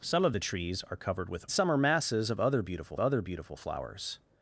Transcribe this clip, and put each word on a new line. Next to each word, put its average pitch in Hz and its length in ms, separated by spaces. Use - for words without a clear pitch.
Some 185 220
of 147 80
the 101 80
trees 90 500
are - 60
covered 92 320
with 87 220
some 180 200
are 147 60
masses 139 540
of 98 100
other 123 220
beautiful 85 380
other 127 220
beautiful 85 340
flowers. 69 640